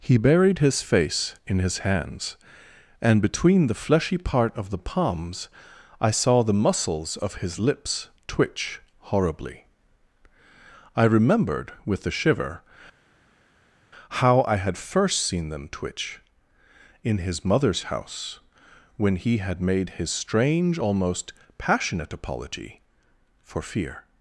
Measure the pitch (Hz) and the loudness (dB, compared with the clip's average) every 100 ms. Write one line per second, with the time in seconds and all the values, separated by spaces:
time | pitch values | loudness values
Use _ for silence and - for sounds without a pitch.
0 | - 123 120 170 190 190 147 - - 101 | 4 4 6 6 4 4 2 0 2 2
1 | 78 - - - - 95 92 - 98 95 | 2 -2 -6 -10 -2 0 0 -2 -2 -2
2 | 73 - - - - - - - _ _ | -4 -10 -12 -12 -20 -20 -20 -20 _ _
3 | 117 110 98 - 170 190 135 - - 156 | 4 4 2 4 4 6 4 0 2 2
4 | - 175 - 131 113 - 98 95 - 180 | 2 -4 0 0 0 -2 -6 -8 -4 -2
5 | 156 85 85 92 - - - - - - | -2 -2 -8 -10 -14 -20 -20 -20 -20 -2
6 | 110 - 131 123 110 101 139 185 - 78 | 0 2 4 4 4 4 2 0 -2 -4
7 | 80 - - - 92 87 117 135 - - | -6 -8 -8 -6 -6 0 -2 -2 -6 -8
8 | - _ - - - - - - _ _ | -10 _ -8 0 0 -2 -10 -12 _ _
9 | - 101 90 76 65 - _ _ _ _ | -4 0 0 -4 -12 -14 _ _ _ _
10 | _ _ _ _ _ - - - - - | _ _ _ _ _ -20 -20 -20 -6 2
11 | 113 110 117 226 117 67 - - - 95 | 4 6 6 4 2 -4 -6 -10 -4 -2
12 | 90 - 160 127 69 80 _ - - _ | -2 0 0 0 -4 -8 _ -20 -20 _
13 | _ _ _ _ _ _ _ _ _ - | _ _ _ _ _ _ _ _ _ -20
14 | - - 127 127 - 104 95 85 - 185 | -10 2 4 6 4 0 0 -4 -2 0
15 | 196 - - 90 78 76 71 - - - | 0 0 -2 -4 -4 -8 -12 -10 -10 -8
16 | - - _ _ _ _ _ _ - _ | -12 -12 _ _ _ _ _ _ -20 _
17 | 120 104 90 82 92 117 135 90 - 55 | -2 -2 -2 -2 2 2 2 -2 -6 -8
18 | - - - - _ _ - - _ - | -8 -12 -12 -14 _ _ -20 -20 _ -2
19 | 101 92 117 117 95 90 90 95 90 - | 0 0 0 0 -2 -2 0 0 -2 -6
20 | 82 - - 110 135 165 175 165 104 101 | -6 -6 -2 0 2 0 0 -2 -2 0
21 | 90 90 - - _ - - 233 - 85 | 0 -4 -10 -20 _ -10 -2 -2 -2 -6
22 | 73 - - 62 69 - 53 - _ _ | -8 -10 -8 -8 -10 -12 -14 -18 _ _
23 | _ _ _ _ _ - - 113 73 64 | _ _ _ _ _ -10 -6 -6 -6 -10
24 | _ _ | _ _